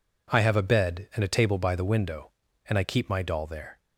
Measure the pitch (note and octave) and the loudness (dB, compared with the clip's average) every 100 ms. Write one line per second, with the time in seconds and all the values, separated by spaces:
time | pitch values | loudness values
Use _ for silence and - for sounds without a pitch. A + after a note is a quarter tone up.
0 | _ _ - A#2 A2 G#2 F#2+ A2+ F2+ E2+ | _ _ 0 2 4 2 4 2 2 -4
1 | - - G2 - A2 G2 F#2 F2+ F#2+ A2 | -8 -4 0 2 2 2 0 -2 0 0
2 | F2 D#2 - _ _ _ - G#2 F#2 B2 | -2 -6 -12 _ _ _ -2 -2 0 -2
3 | - F#2+ F2+ D#2+ D#2+ D#2 C#2 - _ | 0 -4 -2 -4 -6 -10 -12 -20 _